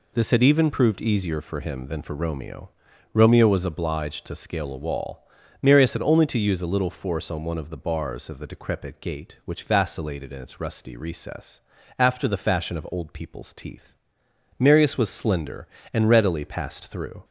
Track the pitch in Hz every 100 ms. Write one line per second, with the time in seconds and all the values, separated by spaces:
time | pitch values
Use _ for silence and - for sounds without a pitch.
0 | _ - 113 120 127 151 160 - 120 104
1 | 113 104 90 78 - 76 76 65 65 78
2 | - 73 82 71 53 50 - _ _ _
3 | _ 107 113 117 113 95 90 80 82 80
4 | 76 - - 78 - 80 71 67 80 64
5 | 50 - _ _ _ _ 135 143 131 110
6 | 117 160 156 120 104 90 87 98 90 -
7 | 95 80 - 80 80 80 78 76 85 80
8 | 71 62 - 69 73 - - 85 71 -
9 | 90 73 - - - 85 - 104 92 -
10 | 76 71 67 67 64 - 78 - 65 60
11 | 82 78 - - - - _ _ _ -
12 | 127 - 123 101 - 90 - 82 80 90
13 | 82 - 82 52 - - - - _ _
14 | _ _ _ _ _ _ 131 151 151 -
15 | 110 - 113 90 71 50 - - - 113
16 | 110 117 101 80 76 - 69 - - 92
17 | 71 95 -